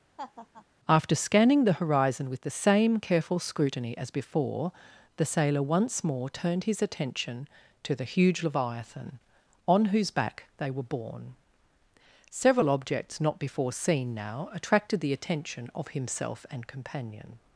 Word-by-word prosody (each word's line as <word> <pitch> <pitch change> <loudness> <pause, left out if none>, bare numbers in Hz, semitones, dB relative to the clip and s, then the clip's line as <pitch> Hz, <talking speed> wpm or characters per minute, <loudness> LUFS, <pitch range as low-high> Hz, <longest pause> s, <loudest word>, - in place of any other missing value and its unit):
After 160 0 +5
scanning 235 - +6
the 195 -5 +5
horizon 140 -4 +1
with 130 0 -7
the 145 - -6
same 215 +7 +4
careful 180 -3 0
scrutiny 135 -7 -2
as 130 - -8
before, 150 +3 -3 0.4
the 160 - +1
sailor 145 -2 +2
once 185 - +1
more 130 -6 -3
turned 175 +5 -3
his 220 -2 -1
attention 135 -7 -4 0.4
to 150 - -1
the 130 -1 -7
huge 180 +6 +3
leviathan, 120 -6 -4 0.5
on 195 +5 +6
whose 210 -2 +2
back - - -3
they 145 -3 -4
were 135 +1 -5
borne. 110 - -9 0.9
Several 255 - +4
objects 135 +2 -2
not 155 -1 0
before 135 -2 -3
seen 130 -9 0
now 105 +1 -8
attracted 210 +4 +1
the 145 -3 -1
attention 145 -4 -5
of 165 - -7
himself 130 -5 -5
and 125 -5 -10
companion. 120 -5 -11
145 Hz, 140 wpm, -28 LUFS, 130-180 Hz, 0.9 s, scanning